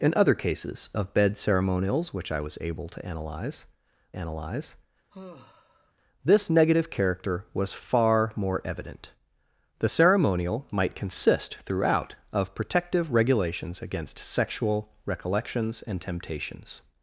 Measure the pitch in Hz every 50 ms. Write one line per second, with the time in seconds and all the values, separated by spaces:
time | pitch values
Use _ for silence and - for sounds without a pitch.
0 | 147 151 170 208 202 170 113 - - 90 80 - - - - - - - - 107
1 | 98 - _ 104 104 98 104 - - 110 98 92 95 95 92 92 95 95 117 151
2 | 175 - - 92 82 - 80 76 76 73 - - 80 85 82 78 80 82 - -
3 | - 90 85 82 78 78 78 78 98 135 156 - - - _ _ _ _ _ _
4 | _ _ - 95 87 82 80 80 76 80 101 135 160 - - - _ _ _ _
5 | _ _ _ 190 190 185 165 131 113 - - _ _ _ _ _ _ _ _ _
6 | _ _ _ _ _ 139 196 208 - - 165 165 160 160 160 165 160 - - -
7 | 98 92 90 - - 98 90 87 - _ _ 98 98 98 - - - - - 120
8 | 113 110 113 110 110 110 - 107 98 95 92 - - - 85 82 - 82 - -
9 | - - _ _ _ _ _ _ _ _ _ _ _ _ _ _ - 107 - -
10 | 165 175 196 202 151 104 92 87 87 90 101 135 143 - - 98 95 - - -
11 | 104 92 - - - 226 147 - - - - - - - 98 92 104 - 156 85
12 | - - - _ _ _ - 101 95 - - - 107 - - 180 - - - 175
13 | 165 156 123 113 113 123 131 110 90 85 82 - - 85 90 - 95 92 92 87
14 | 78 - - - - - - - 113 - - - 117 107 107 107 107 _ _ _
15 | _ 104 92 - - 92 95 107 - - - 120 110 110 113 - - - 98 90
16 | - - 87 85 - - 80 76 - - - - - - - - _ _ _ _